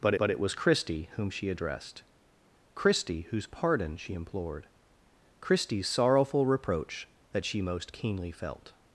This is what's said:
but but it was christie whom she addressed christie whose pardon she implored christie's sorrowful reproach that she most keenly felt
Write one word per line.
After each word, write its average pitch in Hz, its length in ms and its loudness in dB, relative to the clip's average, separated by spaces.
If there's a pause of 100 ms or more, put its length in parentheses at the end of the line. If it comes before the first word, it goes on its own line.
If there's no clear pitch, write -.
but 104 160 6
but 101 140 4
it 92 80 2
was 98 160 0
christie 85 580 2
whom 101 180 -2
she - 180 -4
addressed 82 540 -6 (720)
christie 85 540 2
whose 107 180 -4
pardon 104 500 -2
she - 180 -10
implored 85 520 -8 (720)
christie's 120 460 0
sorrowful 135 600 4
reproach 107 600 -2 (240)
that 95 120 0
she - 160 -2
most 90 320 -2
keenly 95 400 -4
felt - 400 -8 (220)